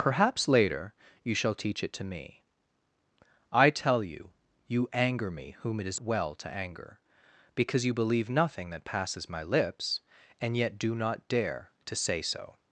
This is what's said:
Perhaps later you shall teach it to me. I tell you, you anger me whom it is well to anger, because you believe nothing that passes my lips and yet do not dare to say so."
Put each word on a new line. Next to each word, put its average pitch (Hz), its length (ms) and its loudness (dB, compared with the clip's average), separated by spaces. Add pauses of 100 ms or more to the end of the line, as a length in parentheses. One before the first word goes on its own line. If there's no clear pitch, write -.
Perhaps 180 460 2
later 101 480 4 (280)
you 113 120 -2
shall 110 180 2
teach - 300 -4
it - 100 -6
to - 100 -10
me. 92 380 -10 (1080)
I 131 180 8
tell 127 340 0
you, 78 280 -12 (360)
you 120 260 0
anger 123 360 0
me 73 300 -10
whom 110 200 -2
it 98 60 -4
is 92 140 -6
well 107 360 -2
to - 120 -12
anger, 90 520 -10 (540)
because 123 300 2
you 127 80 2
believe 117 380 2
nothing 127 400 0
that 82 160 -10
passes - 420 -4
my 82 140 -6
lips 92 580 0 (400)
and 117 160 -2
yet 113 220 -2
do 113 160 0
not 113 340 -2
dare 95 420 0 (140)
to - 100 -8
say 87 280 -2
so." - 360 -8 (140)